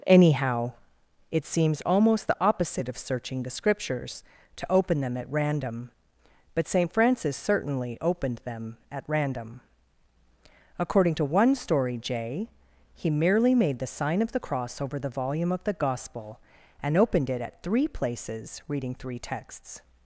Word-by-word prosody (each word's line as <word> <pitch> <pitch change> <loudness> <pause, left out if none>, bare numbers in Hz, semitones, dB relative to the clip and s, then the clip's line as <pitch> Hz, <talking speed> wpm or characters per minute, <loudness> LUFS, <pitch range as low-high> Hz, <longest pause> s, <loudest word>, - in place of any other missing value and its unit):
Anyhow 135 -10 +7 0.6
it 160 -3 0
seems 155 -3 +1
almost 215 +3 +4
the - - +3
opposite 180 - +1
of 125 - -8
searching 130 0 -4
the 125 - -7
Scriptures 130 -2 -2 0.4
to - - -8
open 185 -3 +3
them 125 -3 -3
at 125 +1 -7
random; 140 -6 -2 0.6
but 165 -1 0
Saint 175 -3 +2
Francis 225 - +3
certainly 135 - -1
opened 160 -9 -1
them 115 -2 -9
at 140 -1 -7
random. 130 -6 -3 1.2
According 175 0 +4
to 155 - +1
one 200 - +5
story 135 - 0
J 125 - -4 0.5
he 165 - -1
merely 195 +11 +4
made 165 - +3
the 130 - -5
sign 155 - 0
of 230 - -4
the 255 - -1
cross 125 - -5
over 140 +1 -4
the 140 - -4
volume 140 +7 -2
of 185 0 -3
the 210 - +1
Gospel 125 - -5 0.4
and 145 +4 +1
opened 180 - +4
it 125 -1 -2
at 115 - -9
three 235 - +1
places 115 - -6
reading 135 -4 -4
three 125 -2 -9
texts. - - -10
145 Hz, 155 wpm, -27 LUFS, 125-180 Hz, 1.2 s, Anyhow